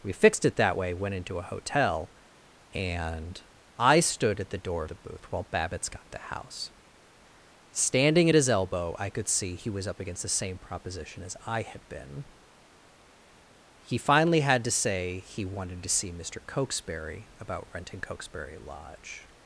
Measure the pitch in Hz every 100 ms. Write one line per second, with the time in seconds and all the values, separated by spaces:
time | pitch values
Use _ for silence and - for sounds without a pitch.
0 | 101 - 214 - 143 - 104 90 92 87
1 | 98 98 87 90 87 101 - 143 123 80
2 | 85 - - - - - - - 92 87
3 | 82 82 82 92 - - - - 123 160
4 | 170 - 117 98 95 95 95 85 78 -
5 | - - - 87 90 87 82 87 - -
6 | - - - - - - - - - -
7 | - - - - - - - - - 127
8 | 143 160 165 156 127 104 95 92 85 -
9 | 98 - 101 - 95 90 117 98 95 87
10 | 95 87 101 - 98 92 - 90 92 90
11 | 76 - 104 - - 113 113 - - 71
12 | 95 143 - - - - - - - -
13 | - - - - - - - - - 120
14 | - 147 170 165 143 127 117 - 117 95
15 | 90 92 - - 95 98 90 90 87 -
16 | 98 85 82 - - - 135 - - 80
17 | 78 92 110 - 107 87 - 87 - 95
18 | - 87 - 87 73 80 - 73 71 -
19 | - - - -